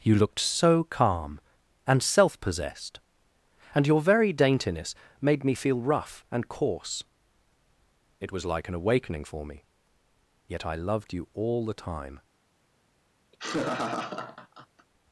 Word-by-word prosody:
You 110 -1 +6
looked 105 0 +2
so 165 -1 +5
calm 90 - 0 0.5
and 130 0 +5
self 175 +8 +5
possessed, 95 -5 -6 0.8
and 145 -1 +5
your 155 +1 +5
very 205 +5 +5
daintiness 135 - +1 0.3
made 145 0 +3
me 135 -1 +2
feel 130 0 0
rough 145 +5 -2
and 120 -2 -3
coarse. - - -4 1.2
It - - -9
was - - -6
like - - -4
an 90 - -5
awakening 85 - -1
for 75 +1 -11
me. 75 -1 -15 0.9
Yet - - -8
I 80 - -4
loved 105 +6 -4
you 90 -2 -8
all 115 +3 -2
the 110 -2 -5
time." 70 -8 -11
115 Hz, 125 wpm, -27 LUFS, 85-145 Hz, 1.2 s, You